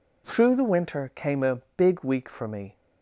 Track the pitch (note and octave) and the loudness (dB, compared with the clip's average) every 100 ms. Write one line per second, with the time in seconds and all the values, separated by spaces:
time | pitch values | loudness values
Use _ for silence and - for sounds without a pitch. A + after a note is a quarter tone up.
0 | _ _ - - A#3+ B3+ B3 F3 F3 D3+ | _ _ -4 2 4 4 2 0 0 -6
1 | C3+ - D3 C#3 C3 B2 _ - F3+ F3 | -8 -6 -4 0 0 -2 _ 2 2 2
2 | C3 C3 - - A2 G#2+ G2 _ _ _ | -2 -2 -4 -10 -8 -8 -10 _ _ _